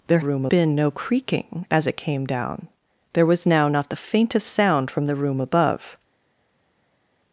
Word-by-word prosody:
There 170 +1 +4
room 140 -3 -2
been 160 -2 +3
no 150 -1 +2
creaking 240 - -4
as 155 -3 +2
it - - -2
came 140 -4 -4
down; 135 +7 -5 0.5
there 170 -1 +5
was 175 +1 +2
now 155 -3 +5
not 145 -1 -1
the - - -6
faintest 225 0 -1
sound 155 -11 +2
from 145 -2 -2
the 145 - -1
room 140 -2 -2
above. 160 +4 0
155 Hz, 165 wpm, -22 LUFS, 145-175 Hz, 0.5 s, there